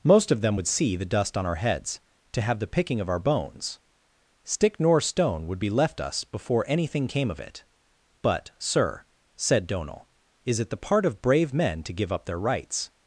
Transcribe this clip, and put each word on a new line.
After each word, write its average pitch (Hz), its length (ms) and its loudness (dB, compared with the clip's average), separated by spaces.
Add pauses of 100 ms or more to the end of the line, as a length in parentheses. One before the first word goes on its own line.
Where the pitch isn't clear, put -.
Most 202 280 8
of 117 100 2
them 104 160 2
would 95 140 -2
see 120 260 0
the 92 100 -4
dust 101 320 0
on 95 80 -2
our 85 120 0
heads 92 440 -2 (320)
to 123 80 -2
have 110 200 -2
the 107 80 -2
picking 147 320 -2
of 90 80 -4
our 90 100 0
bones! 101 640 -4 (640)
Stick - 340 0
nor 160 220 6
stone 85 480 0
would 92 100 -4
be 101 120 -2
left 139 300 0
us - 220 -6
before - 460 -2
anything 147 400 -2
came 135 240 -2
of - 80 -8
it!" - 240 -14 (580)
"But, - 380 0
sir," - 460 -2 (300)
said 104 300 0
Donal, 85 420 -8 (380)
"is 117 140 -2
it 117 100 -4
the - 80 -6
part 202 260 0
of 131 200 -4
brave 143 280 2
men 117 300 -2
to 87 160 -10
give 95 140 -2
up 90 140 -4
their 85 140 -6
rights?" 104 520 -4 (140)